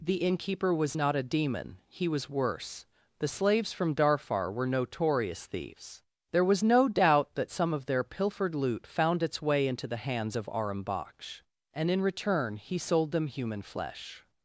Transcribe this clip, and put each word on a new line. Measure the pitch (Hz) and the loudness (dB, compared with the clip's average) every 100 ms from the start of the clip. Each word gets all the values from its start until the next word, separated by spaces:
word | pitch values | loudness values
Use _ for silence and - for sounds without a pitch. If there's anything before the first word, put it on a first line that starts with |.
The | 156 190 | 0 2
innkeeper | 180 180 - 190 185 | 2 2 -2 0 2
was | 165 151 | 2 0
not | 160 143 143 | 2 2 2
a | |
demon; | 127 156 147 101 62 90 _ | 0 0 0 -2 -6 -14 _
he | - 175 | -4 -2
was | 151 - | -2 -2
worse. | 139 123 82 - - - _ _ _ | 0 0 -2 -10 -14 -18 _ _ _
The | 147 | -6
slaves | - 196 220 214 | 0 2 2 0
from | - 170 | -2 0
Darfar | 147 147 147 - 104 90 | 4 4 2 0 -2 -2
were | 110 127 | -2 0
notorious | 131 123 - 160 139 104 82 | 0 -2 0 0 2 0 -6
thieves; | - 92 67 - - - _ _ _ | -6 -6 -6 -12 -18 -18 _ _ _
there | 175 | 0
was | 180 196 | 2 4
no | 220 247 269 | 4 4 4
doubt | 208 175 147 - | 4 6 6 4
that | - 120 | -4 -6
some | - 170 | 0 0
of | 151 131 | 0 0
their | 131 | -2
pilfered | 123 - 202 - 190 | -2 -2 -4 -2 -4
loot | 156 131 113 | 0 0 -2
found | - - 160 170 | -4 0 2 2
its | 160 - | -2 -2
way | 151 143 135 | 0 2 2
into | 127 120 | -2 -6
the | 117 | -6
hands | 143 123 110 113 | -2 -2 -2 -4
of | 101 | -4
Aram | 110 107 98 | -4 -2 -4
Baksh. | 98 95 - _ - - _ _ _ | -4 -6 -6 _ -16 -16 _ _ _
And | 147 165 | -4 -2
in | 190 | 0
return | 190 185 - 180 117 107 | 0 -2 0 0 0 -6
he | - 180 | -6 -6
sold | - 165 156 | 0 0 2
them | 160 151 | -2 -2
human | 135 117 104 | -4 -4 -4
flesh. | - - 78 - - - _ _ | -8 -8 -8 -8 -16 -18 _ _